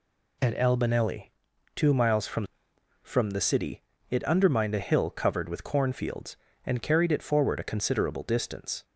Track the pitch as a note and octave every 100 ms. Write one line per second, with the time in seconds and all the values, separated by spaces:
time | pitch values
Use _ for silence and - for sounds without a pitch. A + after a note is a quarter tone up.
0 | _ _ _ _ A#2+ - B2+ B2+ A#2+ A#2
1 | A2 B1 - _ _ _ _ - D3 C3+
2 | A#2 A2 - - G#2 _ _ _ _ _
3 | - C3 G#2+ G2 - C3 E2 - _ _
4 | _ B2 - F3 F#3+ A#2+ G#2+ G#2 - C#3+
5 | E2+ - G#2+ F2+ E2+ E2+ - C#3+ C3+ -
6 | D2 - - - _ _ - B2 - D#3
7 | E3+ D3+ - D3 B2+ D2+ - G#2+ - A#2+
8 | E2 C#2+ D2 A#2+ - - - - _